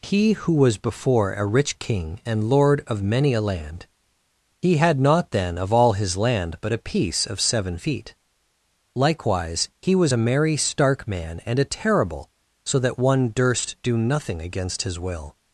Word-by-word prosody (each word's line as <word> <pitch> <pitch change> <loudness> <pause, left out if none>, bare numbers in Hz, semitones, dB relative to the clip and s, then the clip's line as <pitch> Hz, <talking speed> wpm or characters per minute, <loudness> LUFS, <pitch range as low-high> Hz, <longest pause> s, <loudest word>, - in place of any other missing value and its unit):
"He 210 +2 +3
who 170 -3 -2
was 130 -8 +4
before 115 -1 0
a 105 - -3
rich 130 +8 +1
king, 90 -5 -5
and 110 -1 -2
lord 145 +1 +4
of 110 -6 -4
many 125 +7 +2
a 110 - 0
land, 90 -5 -6 0.8
he 180 -1 +3
had 165 -2 +3
not 155 +6 +3
then 90 -5 -2
of 95 +4 -3
all 120 0 +6
his 95 -2 -2
land 100 -7 -1
but 110 - -4
a 115 - 0
piece - - -1
of 100 - -9
seven 95 -8 +1
feet.... 85 - -6 0.8
Likewise 105 - 0
he 185 +1 +2
was 170 -7 +3
a 125 - +2
merry 140 +7 +2
stark 135 -2 +1
man 85 -4 -8
and 120 +3 -1
a 140 - +3
terrible, 160 - -1 0.4
so 140 - +1
that 125 -1 -2
one 130 -1 +3
durst 125 +1 0
do 120 -1 0
nothing 115 - -2
against 90 +1 -5
his 90 -2 -6
will. 85 -4 -9
115 Hz, 180 wpm, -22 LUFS, 95-140 Hz, 0.8 s, all